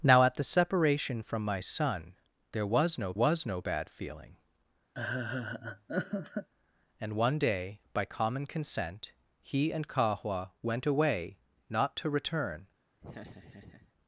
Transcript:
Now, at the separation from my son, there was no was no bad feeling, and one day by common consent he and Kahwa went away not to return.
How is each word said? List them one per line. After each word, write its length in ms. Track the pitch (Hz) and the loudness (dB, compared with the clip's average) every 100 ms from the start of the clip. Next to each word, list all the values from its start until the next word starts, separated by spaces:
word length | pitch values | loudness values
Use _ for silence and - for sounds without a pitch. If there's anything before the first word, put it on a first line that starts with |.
Now, 200 | 135 127 | 8 8
at 120 | 127 | 8
the 80 | - | 2
separation 760 | 143 180 175 185 156 139 - 120 | 2 2 4 2 2 2 -2 -4
from 240 | - 113 | -4 -4
my 140 | 104 95 | -2 -2
son, 540 | - - 147 92 80 - _ _ _ | -2 0 0 -2 -8 -20 _ _ _
there 120 | 110 | -4
was 320 | 104 120 170 160 | 2 4 2 0
no 160 | 98 | -4
was 320 | 92 127 165 | 2 2 2
no 160 | 117 92 | -2 -4
bad 300 | 90 78 82 | -2 -4 -4
feeling, 460 | - 92 78 - 95 _ _ _ _ _ - 110 123 117 127 107 - 113 - _ 160 - 202 156 214 - _ _ _ _ _ | -8 -10 -10 -16 -20 _ _ _ _ _ -8 -4 -4 -4 -6 -6 -8 -10 -14 _ -4 -4 -8 -6 -10 -10 _ _ _ _ _
and 140 | 107 | -4
one 240 | 107 120 151 | 2 2 2
day 420 | 139 95 92 104 _ | 0 0 -4 -12 _
by 120 | - | -4
common 420 | 98 - 113 131 143 | -4 0 -2 0 -6
consent 640 | 160 147 - 85 101 - _ _ _ | -4 -2 -2 -4 -8 -16 _ _ _
he 320 | - 135 156 | -4 0 0
and 160 | 160 151 | -2 -2
Kahwa 640 | - 113 104 107 92 92 _ | 2 2 2 -2 -4 -4 _
went 240 | 113 120 151 | -2 0 2
away 520 | 139 156 101 87 - _ _ _ | 2 2 2 -4 -12 _ _ _
not 280 | 110 135 - | 0 0 0
to 120 | 156 | -2
return. 580 | 143 - 160 113 80 98 _ _ _ - - 101 92 - 196 - - - _ | -2 -2 -4 -4 -6 -12 _ _ _ -16 -14 -14 -16 -20 -20 -20 -20 -20 _